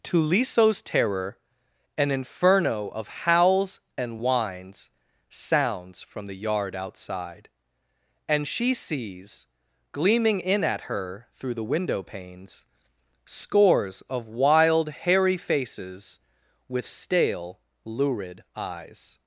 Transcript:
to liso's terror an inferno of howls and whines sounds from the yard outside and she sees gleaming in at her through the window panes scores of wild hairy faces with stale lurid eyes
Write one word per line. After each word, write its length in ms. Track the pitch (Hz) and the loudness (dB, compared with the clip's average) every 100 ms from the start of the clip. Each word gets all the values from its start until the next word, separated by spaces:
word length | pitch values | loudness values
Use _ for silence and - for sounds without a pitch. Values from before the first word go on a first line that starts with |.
to 180 | - 170 | 0 0
liso's 600 | 156 190 254 - 220 214 | 2 2 2 4 4 2
terror 560 | - 147 113 95 92 - _ _ _ _ _ - | 0 0 2 0 -4 -10 _ _ _ _ _ -2
an 120 | 143 | 0
inferno 800 | 135 131 - 180 196 156 110 104 | 0 -4 2 4 6 4 0 -2
of 180 | - 110 | -6 -8
howls 760 | - - 170 180 190 196 - _ - | -4 4 6 6 6 0 -6 _ -6
and 240 | 123 113 | -6 -2
whines 720 | 120 127 107 92 92 - - _ _ _ _ | 2 2 0 -6 -12 -14 -16 _ _ _ _
sounds 760 | - - 151 131 98 92 - | -4 0 2 2 -2 -8 -16
from 260 | - 113 101 | -12 -10 -10
the 80 | 95 | -6
yard 380 | 107 107 98 | 0 0 0
outside 760 | 92 95 - - 92 87 87 107 _ _ _ _ _ _ _ - | -4 -8 -8 -6 -6 -6 -12 -20 _ _ _ _ _ _ _ -2
and 200 | 151 147 | -2 0
she 260 | - 247 | -2 0
sees 760 | 247 - 147 110 90 98 - - _ _ _ _ | 0 0 -2 -6 -10 -12 -14 -14 _ _ _ _
gleaming 480 | 139 180 233 226 202 | -2 2 4 2 0
in 240 | 180 202 | 0 0
at 180 | 156 101 | 0 -2
her 460 | - 110 92 98 - | -4 -6 -6 -10 -16
through 220 | _ 131 117 | _ -6 -4
the 80 | |
window 380 | 110 156 175 107 | -2 -2 0 -4
panes 640 | 92 98 92 90 95 - - _ _ _ _ _ - | -4 -12 -12 -14 -14 -14 -16 _ _ _ _ _ -6
scores 760 | - - 202 202 135 98 - | -4 2 4 6 4 0 -8
of 260 | - 131 113 | -6 -6 -6
wild 640 | 117 139 160 160 160 156 | 0 4 6 6 4 0
hairy 460 | 143 175 190 190 185 | -4 2 2 2 0
faces 840 | - 151 123 - 92 92 - - _ _ _ _ _ | -2 -2 -2 -6 -8 -8 -8 -8 _ _ _ _ _
with 180 | 127 - | -4 -2
stale 760 | - - 180 143 95 87 92 _ _ | -2 0 2 2 0 -6 -12 _ _
lurid 600 | 110 113 143 117 92 90 - | -10 0 0 0 -6 -12 -14
eyes 600 | - 98 87 80 - - - | -8 -6 -8 -10 -10 -10 -10